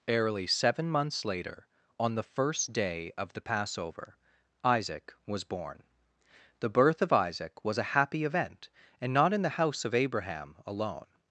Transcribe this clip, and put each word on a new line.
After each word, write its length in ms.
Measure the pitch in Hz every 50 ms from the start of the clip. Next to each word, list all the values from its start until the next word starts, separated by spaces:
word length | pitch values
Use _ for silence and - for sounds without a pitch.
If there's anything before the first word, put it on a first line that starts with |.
| _
Barely 420 | - 117 117 113 110 107 101 92
seven 420 | 87 - - - 120 120 - 160 165
months 340 | 160 147 143 151 - - -
later, 440 | 110 95 90 85 82 80 - _ _ _ _ _ _ _ -
on 160 | 117 117 113
the 80 | 113 107
first 500 | _ _ - 131 147 156 - - - 113
day 380 | 120 104 92 85 82 82 87 -
of 160 | - 101 87 -
the 80 | 107
Passover, 760 | _ - 113 104 104 98 - 104 87 85 - - - - - _ _ _ _ _ _ _ _ _ -
Isaac 500 | 123 123 117 98 - 78 76 _ - - _ _
was 160 | - 104 98 -
born. 400 | _ 104 90 80 73 71 - - _ _ _ _ _ _ _ _ _ - - - _ _ _
The 100 | - 113
birth 320 | 104 127 131 151 160 -
of 120 | 202 170 147
Isaac 500 | 110 92 87 85 - 82 80 _ - -
was 140 | 107 104
a 160 | 120 110 - -
happy 300 | 143 139 - - 156 151
event, 460 | 151 156 180 135 - 127 _ - - _ - - _ _ _
and 140 | 127 127 127
not 200 | 139 151 180 208
in 80 | 208
the 80 | 190 156
house 360 | - - 165 156 135 - -
of 80 | 113 110
Abraham 640 | 123 135 135 123 107 90 92 82 76 73 71 76 - -
alone. 400 | - 104 101 107 107 85 - - _ _ _ _ _